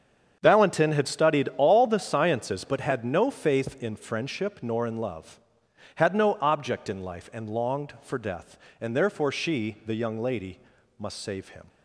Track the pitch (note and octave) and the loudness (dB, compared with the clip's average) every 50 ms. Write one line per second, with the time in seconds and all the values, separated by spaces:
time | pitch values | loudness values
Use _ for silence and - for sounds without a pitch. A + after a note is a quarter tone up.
0 | _ _ _ _ _ _ _ _ - D3+ F#3+ G#3+ G#3 F3 - - D#3 D#3 D3+ D3 | _ _ _ _ _ _ _ _ 6 6 8 8 6 4 4 2 2 2 2 0
1 | C3+ - - - D#3+ D#3+ D3+ D3 C3 - - - C#3 D#3 G3 A3+ B3+ A3+ A3 G3 | 0 -2 0 2 4 4 4 4 0 0 0 2 4 6 6 6 6 4 2 -2
2 | - - - C#3+ D#3 F3 D3+ A2+ - - G2+ F#2 - - C#3 C3 B2 C#3+ C3+ B2 | 0 0 2 2 2 2 2 0 -2 -6 -6 -6 -4 -4 -4 -4 -2 -2 -2 -2
3 | A2 A#2+ C3+ F3+ A#3 C#4 - - - D#3+ C#3 C3+ C3 - - - B2 A2+ G#2+ - | -2 -2 2 2 2 0 -2 -2 0 2 2 2 0 -2 -8 -8 -8 -8 -8 -10
4 | - - A#2 A2 B2 C3+ - - F#3 G3+ - - - A#2 A2+ A#2 A#2 A#2 A2+ A2+ | -8 -6 -4 -4 -4 -6 -6 -6 -6 -8 -6 -8 -6 -4 -2 -2 -2 -4 -4 -6
5 | A2+ G2+ E2+ D#2+ - - - _ _ _ _ _ _ _ _ _ - - _ - | -6 -8 -8 -12 -16 -18 -20 _ _ _ _ _ _ _ _ _ -20 -20 _ 2
6 | D#3+ F3 F3+ G#3+ G#3+ G#3 G3 - C#3 D3 D#3 D3 C3+ B2 A2 - - A2+ G2+ F#2+ | 2 2 4 4 4 2 2 2 2 2 2 0 -2 -4 -4 -4 -4 -8 -8 -6
7 | F#2 F#2 F2 F2 - - - A2+ A2+ G#2+ G#2+ A#2 A#2+ B2 C3+ C#3+ D3 C#3 - - | -8 -10 -10 -12 -14 -14 -12 -10 -10 -6 -4 -2 -2 -2 -4 -4 -6 -10 -16 -20
8 | - - C#3 B2+ A2 G#2+ F2+ E2 - - - _ - - _ _ A2+ A#2 A#2 C#3 | -10 -8 -8 -6 -4 -6 -8 -8 -12 -18 -20 _ -20 -20 _ _ -8 -4 0 0
9 | F3+ G#3 - - D3+ C#3 - - - E3+ E3 A#2+ G#2+ A2 G#2 - - A2 A2+ A2 | 0 0 0 -2 -2 -2 -2 -4 -4 -2 -2 -2 -2 -4 -6 -8 -8 -6 -4 -4
10 | A#2 A2+ A2 A2+ A2+ B2+ C3 G#2 F#2 F#2+ F#2 _ _ _ _ _ _ _ _ _ | -4 -4 -4 -4 -4 -4 -4 -4 -6 -10 -14 _ _ _ _ _ _ _ _ _
11 | G2+ G2 - - - A2 G2 F#2+ F#2 - - E2 F2 E2+ _ _ | -12 -10 -10 -10 -10 -8 -8 -8 -10 -12 -20 -20 -20 -20 _ _